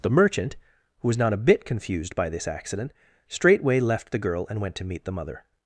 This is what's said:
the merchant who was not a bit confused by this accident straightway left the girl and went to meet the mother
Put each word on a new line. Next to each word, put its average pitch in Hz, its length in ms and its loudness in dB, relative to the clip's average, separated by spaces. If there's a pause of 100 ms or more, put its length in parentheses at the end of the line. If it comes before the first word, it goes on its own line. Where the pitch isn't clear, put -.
the 107 80 0
merchant 170 460 2 (440)
who - 80 -2
was 117 100 0
not 113 160 2
a 101 40 0
bit 123 280 4
confused 90 500 -4
by 87 140 0
this 82 180 -6
accident 95 440 -8 (360)
straightway 143 520 4
left 113 320 0
the 117 80 -2
girl 90 300 -2
and 107 120 -4
went 95 140 -6
to - 80 -10
meet 92 220 -8
the 95 60 -4
mother 78 340 -8 (200)